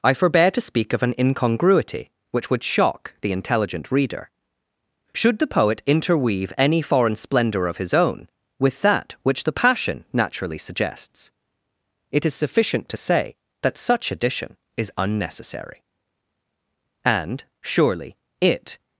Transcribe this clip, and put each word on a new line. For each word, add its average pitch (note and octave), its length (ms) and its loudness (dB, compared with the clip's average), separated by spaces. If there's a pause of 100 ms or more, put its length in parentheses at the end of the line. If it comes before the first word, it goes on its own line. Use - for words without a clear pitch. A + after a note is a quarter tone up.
I B2+ 100 4
forbear E3+ 380 4
to B3 100 -2
speak - 320 -2
of A#2 100 0
an B2 160 0
incongruity C3 920 0 (200)
which - 180 -2
would B2 140 0
shock - 580 0
the G2+ 100 -2
intelligent F#2+ 600 -2
Reader, C#3 380 -2 (840)
should A3+ 260 2
the D#4 80 0
Poet A2 380 0
interweave C3+ 720 2
any D3+ 240 4
foreign B2 340 2
splendour G#2+ 520 0
of F2 120 -4
his F#2 160 -2
own D3 360 0 (300)
with C3+ 220 0
that - 420 0
which C3+ 200 0
the D3+ 100 -2
passion F3 520 0 (100)
naturally F#2 460 -2
suggests: - 720 -6 (800)
it D3 160 0
is C#3+ 80 0
sufficient - 540 0
to G#2+ 80 -8
say D3 400 -2 (260)
that C3 160 -2
such - 340 0
addition - 460 -4 (180)
is G#2+ 220 -4
unnecessary. F#2+ 840 -4 (1200)
And, G#2 400 -2 (160)
surely, F#2+ 560 0 (240)
it - 360 -2 (220)